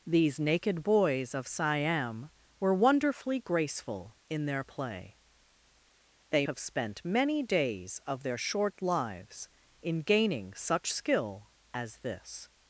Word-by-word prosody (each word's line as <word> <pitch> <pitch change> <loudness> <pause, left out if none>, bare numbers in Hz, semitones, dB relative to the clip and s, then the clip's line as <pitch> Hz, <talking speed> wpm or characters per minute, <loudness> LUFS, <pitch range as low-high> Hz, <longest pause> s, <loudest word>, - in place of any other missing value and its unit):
These 165 -4 +4
naked 165 +3 +1
boys 145 - +3
of 130 -2 -4
Siam 150 -5 0 0.3
were 190 -1 +4
wonderfully 265 +4 +4
graceful 140 - -3
in 155 -2 -2
their 135 -2 -2
play. 110 -8 -9 1.1
They 145 -2 +4
have 140 -2 -4
spent 110 -4 -4
many 270 +11 +2
days 125 - 0
of 135 -2 -4
their 125 -3 -3
short 205 - -1
lives 130 - -3 0.3
in 165 0 -2
gaining 190 - +3
such - - 0
skill 105 0 -1 0.2
as 120 -3 -7
this. - - -9
150 Hz, 125 wpm, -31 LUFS, 120-190 Hz, 1.1 s, These